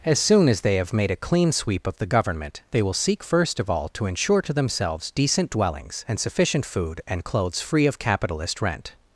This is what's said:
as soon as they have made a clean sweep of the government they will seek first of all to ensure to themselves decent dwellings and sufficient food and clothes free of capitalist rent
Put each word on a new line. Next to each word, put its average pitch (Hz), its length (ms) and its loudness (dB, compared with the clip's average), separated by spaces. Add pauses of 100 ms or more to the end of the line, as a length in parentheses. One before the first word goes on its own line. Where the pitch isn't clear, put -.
as 156 140 2
soon 202 320 6
as 110 120 2
they 101 160 2
have 90 160 -2
made 104 180 2
a 90 40 0
clean 175 360 2
sweep 101 340 -2
of - 140 -4
the 107 80 -4
government 87 640 0
they 117 100 2
will 95 120 0
seek - 300 -2
first - 360 0
of 98 100 -4
all 78 200 0
to - 180 -4
ensure 190 340 0
to 156 120 -6
themselves 101 580 -2
decent 143 400 0
dwellings 90 560 -2
and 113 120 -2
sufficient 160 460 0
food 85 400 -4
and 90 180 -4
clothes 92 380 -2
free 151 240 2
of 139 140 0
capitalist 85 640 -2
rent 85 320 -4 (200)